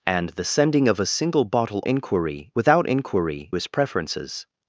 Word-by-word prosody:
And 90 -1 0
the 90 - -7
sending 145 - +3
of 105 -2 +2
a 100 - 0
single 155 - +1
bottle 105 -2 -1
inquiry, 80 - -2
without 150 +8 +5
inquiry 85 - -2
his 90 - -3
preferences... 135 - -4
105 Hz, 155 wpm, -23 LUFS, 85-140 Hz, -, without